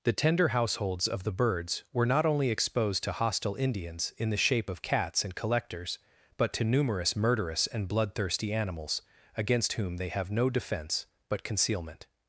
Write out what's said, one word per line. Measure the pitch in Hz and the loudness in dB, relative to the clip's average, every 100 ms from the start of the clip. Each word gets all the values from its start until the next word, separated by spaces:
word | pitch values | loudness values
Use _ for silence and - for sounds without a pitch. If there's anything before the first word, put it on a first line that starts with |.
The | - | 0
tender | 110 156 170 160 | 2 2 4 2
households | 123 117 - 98 92 - | 2 0 0 -2 -2 -2
of | 95 | -2
the | 98 | -2
birds | 92 120 90 85 - - | 2 2 2 -2 -8 -4
were | 123 120 | 0 2
not | 139 | 4
only | 160 147 131 | 2 2 2
exposed | 110 - 123 107 95 | 0 0 2 2 0
to | - | -4
hostile | 92 113 - 107 | 0 0 0 -2
Indians | 101 135 104 85 82 - - | 0 -2 -2 -6 -6 -8 -2
in | 113 | -2
the | 104 | 2
shape | - 120 107 | 2 2 0
of | 92 | -8
cats | - 127 85 - 98 | 0 0 0 -2 -4
and | - | -4
collectors, | 110 117 - 87 87 - _ _ _ - | 0 0 -2 -10 -8 -10 _ _ _ -2
but | 113 | -2
to | - | 0
numerous | 113 131 139 98 85 104 | 2 4 2 0 0 2
murderous | 113 120 85 80 - | 2 2 0 -2 -2
and | 113 95 | -2 0
bloodthirsty | 107 110 - 95 - 107 | 0 0 0 -2 -2 0
animals, | 110 101 82 76 - _ _ _ - | 0 -2 -4 -6 -6 _ _ _ -4
against | 107 120 - | 2 2 2
whom | - 95 87 | 0 -2 -2
they | 90 | -2
have | 98 92 | -2 -2
no | 107 131 | 2 2
defense | 123 - 87 78 - - _ _ | 0 -2 -6 -2 -6 -6 _ _
but | 101 | -6
concealment. | - 104 - 90 80 73 - _ | -2 -2 0 0 -4 -12 -20 _